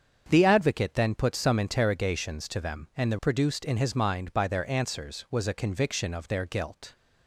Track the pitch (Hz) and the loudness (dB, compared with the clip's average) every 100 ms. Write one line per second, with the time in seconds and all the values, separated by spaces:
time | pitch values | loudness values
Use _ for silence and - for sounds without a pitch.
0 | _ _ - 160 185 214 156 - 98 - | _ _ 4 6 8 6 4 0 0 2
1 | 113 110 127 - 143 113 101 - 110 98 | 0 2 0 2 2 2 2 2 2 2
2 | 98 85 - 78 - 98 80 76 76 - | 0 -2 -4 -8 -6 -6 -6 -8 -10 -4
3 | 120 107 156 127 143 - - 117 131 120 | -2 0 0 0 0 -2 -4 -2 0 0
4 | 107 92 90 - 98 95 - 131 123 - | 0 -2 -4 -2 0 -2 -2 -2 -2 -6
5 | 71 - - 120 104 - 110 92 143 - | -10 -14 -6 -4 -2 -2 -4 -2 -2 -2
6 | 92 85 - 98 92 107 78 - - _ | -4 -6 -4 -6 -4 -6 -8 -12 -20 _
7 | _ _ | _ _